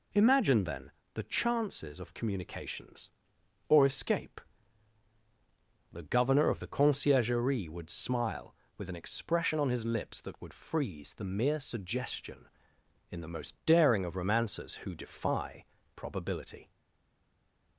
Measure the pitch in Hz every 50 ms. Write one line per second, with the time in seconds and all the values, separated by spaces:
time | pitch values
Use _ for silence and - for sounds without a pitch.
0 | _ _ _ 202 208 240 269 277 208 147 127 110 92 82 71 67 65 69 _ _
1 | _ _ _ 110 104 _ - - - 233 240 233 226 - - - - 76 76 85
2 | 90 - - - 117 110 98 95 90 - - - 76 - - - - - - -
3 | - - _ _ _ _ _ _ _ _ _ _ _ _ 156 151 135 139 - -
4 | - - 214 - - - _ - - _ _ _ _ _ _ _ _ _ _ _
5 | _ _ _ _ _ _ _ _ _ _ _ _ _ _ _ _ _ _ - 87
6 | 80 - - 123 123 127 135 143 90 82 - - - - - - 143 151 139 -
7 | - 147 135 131 113 113 120 120 120 135 139 120 90 78 78 85 82 - - -
8 | - - 127 120 120 110 82 67 64 - _ _ _ _ _ - 98 85 90 85
9 | - - - - - - 170 170 165 - 156 156 147 131 123 120 110 117 117 104
10 | - - - - - 98 - _ 90 82 - - - - - 160 143 104 82 73
11 | 73 - - - 104 95 95 101 120 143 151 151 - - - 110 92 90 117 127
12 | 123 - - - - - 76 65 - - _ _ _ _ _ _ _ _ _ _
13 | _ _ 90 85 82 82 82 80 - - - _ _ - 160 170 160 135 113 98
14 | 92 87 82 92 87 95 107 117 117 104 - - 69 69 - - - 98 85 71
15 | - - - - - 143 143 101 71 67 - - - _ _ _ _ _ _ -
16 | - - - 95 87 98 92 80 - - - - - _ _ _ _ _ _ _
17 | _ _ _ _ _ _ _ _ _ _ _ _ _ _ _